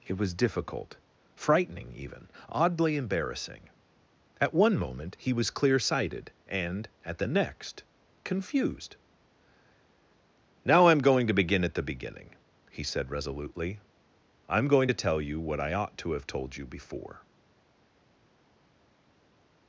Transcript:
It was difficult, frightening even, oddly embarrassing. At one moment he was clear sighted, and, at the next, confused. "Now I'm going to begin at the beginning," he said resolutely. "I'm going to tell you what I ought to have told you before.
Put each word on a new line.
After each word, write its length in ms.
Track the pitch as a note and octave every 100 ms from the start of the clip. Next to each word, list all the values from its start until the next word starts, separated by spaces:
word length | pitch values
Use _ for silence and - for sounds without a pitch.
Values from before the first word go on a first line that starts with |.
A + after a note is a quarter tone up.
| -
It 100 | G2+
was 160 | G2+
difficult, 640 | F2+ A#2 - - A#1 G1+ - _ _ _
frightening 580 | - - D#3 F3+ E2+ A#1+
even, 360 | A#1 C#2 - - - -
oddly 460 | B2+ F3 E3 E3
embarrassing. 720 | D3 A#2+ F2+ C2+ B1 - G#1+ - _ _ _ _ _ _ _
At 140 | C#3
one 240 | D#3+ A3 D#3+
moment 380 | D2 B1+ E2 -
he 120 | -
was 200 | A#2+ A2+
clear 260 | - C#3 C3+
sighted, 560 | - C#3 F2+ A#1 - _ -
and, 420 | F#2+ F2 F#2+ A2 _
at 140 | E2 E2+
the 80 | F#2+
next, 560 | F3 - - - - _ _ _ _
confused. 720 | - F#3 F#3 C#4 A3 C2 - - _ _ _ _ _ _ _ _ _ _ _ _ _ _ _ _
"Now 220 | - E3 F3
I'm 120 | D#3
going 280 | C3+ C3 A2
to 80 |
begin 280 | G2 E2+ F#2+
at 120 | F2
the 80 | E2+
beginning," 520 | D2 C2+ A1+ G1+ - - _ _ _
he 100 | -
said 300 | D#2 D2 C2+
resolutely. 680 | C#2+ C#2+ C#2 C#2+ - E2+ G#2 _ _ _ _ _ _ -
"I'm 180 | F#2+ C#3
going 220 | C#3 C3
to 80 |
tell 260 | - F#2 D#2+
you 200 | D2 D#2
what 180 | D#2+ D2
I 140 | D2
ought 260 | F#2 G2+ -
to 140 | E2+
have 160 | D2 -
told 280 | - C2+ C#2
you 80 |
before. 640 | C2 D2 - C#2 G1+ G1+ _ _ _ _ _ _ _ _ _ _ _ _ _ _ _ _ _ _ _ _ _ _ _ _